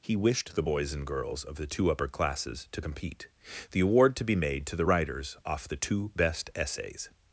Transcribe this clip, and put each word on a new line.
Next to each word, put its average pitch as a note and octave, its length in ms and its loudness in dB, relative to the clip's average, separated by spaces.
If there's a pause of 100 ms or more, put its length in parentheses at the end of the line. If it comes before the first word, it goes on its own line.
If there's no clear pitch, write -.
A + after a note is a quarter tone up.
He A2+ 140 0
wished A2 400 2
the - 80 2
boys D2 320 0
and C#2+ 120 -4
girls B1+ 380 -4
of - 140 -10
the D2+ 100 -6
two F2 240 2
upper D2 160 0
classes - 640 -4
to D#2+ 100 -8
compete; D2+ 500 -8 (420)
the G2 100 0
award B2 360 8
to B2 80 -4
be A2 120 2
made C#2+ 300 0
to - 100 -6
the E2 80 2
writers D2+ 640 0
off - 220 -6
the D#2 80 -4
two G2+ 400 -2
best E2 400 0
essays. - 540 -6 (220)